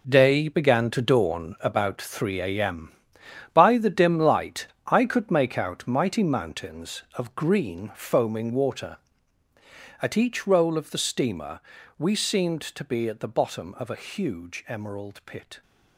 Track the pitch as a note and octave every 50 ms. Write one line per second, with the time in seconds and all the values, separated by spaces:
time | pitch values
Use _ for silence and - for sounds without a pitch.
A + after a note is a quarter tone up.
0 | _ C3 B2+ C3+ C3 C3+ C#3 D3 D#3 D#3 - F3+ D3+ C#3 A#2+ A#2 A#2 A2+ - C#3
1 | A#2+ - C3+ B2 G2+ E2 E2 E2+ E2 E2 - _ - - G2+ A2 G2+ G2 - -
2 | - - - - B2+ G2+ F#2+ F#2 F2 F#2+ G2 G#2 G#2 G2 F2+ D#2+ D#2+ - _ _
3 | _ _ _ _ - - - - - - _ E3 E3+ G#3+ B3 A#3+ G#3+ G#3+ E3+ -
4 | F3 F3 E3+ D#3+ D#3 D3+ A#2 F#2 E2 F2 - - - - _ _ _ - D#3+ G3+
5 | B3+ B3 - B3 G#3 - F3 D3+ C3 A2 - A#2+ G2+ F#2 F2 - - - A#2+ C3+
6 | E3+ F#3+ - A#3+ G3+ D#3+ C3+ A2 E2+ D#2+ D2+ - - F2 D#2+ E2 E2 - - -
7 | _ _ - - B2+ A#2 _ - D3+ D#3 G3+ G#3 D3 G2 E2 E2+ G2+ G#2 - -
8 | - - - C#3 A#2 G#2+ A2 A2 A2+ A#2 A#2+ C3 C#3 C3+ A2+ - - E2+ D#2+ _
9 | _ _ _ _ _ _ _ _ _ _ _ _ _ - - - - - - _
10 | - B2 - G#3+ A#3+ B3 - - - G3+ F#3+ F3 E3 E3+ D#3+ D#3+ D3+ - - -
11 | - - - - D3 A#2+ F#2+ D#2+ D2 C#2+ D#2+ - _ - - - - - _ -
12 | C#3+ F#3+ G#3+ G3 - - - G3 F3+ E3+ E3 D3+ - - _ - C#3+ _ B2 A#2
13 | A#2 A2+ G#2+ - - A2 A2 - C3+ - - - F2 F2+ G2+ - B2+ G#2+ A#2 -
14 | - - - - G3 C#3+ F#2 E2+ F2 F2 - - - - B2 G#2 G#2 G#2+ G2+ G2+
15 | G2+ G2+ G2+ - _ - - G2+ - _ - - _ _ _ _ _ _ _